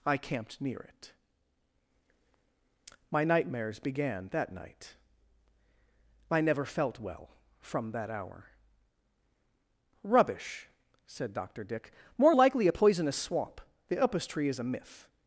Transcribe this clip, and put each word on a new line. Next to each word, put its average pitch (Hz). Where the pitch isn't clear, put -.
"I 143
camped -
near 127
it. -
My 151
nightmares 127
began 131
that 147
night. -
I 160
never 143
felt 135
well, 80
from 113
that 107
hour." 92
"Rubbish!" 202
said 113
Doctor 104
Dick. -
"More 302
likely 254
a 165
poisonous 175
swamp. -
The 180
Upas 214
tree 147
is 127
a 120
myth." -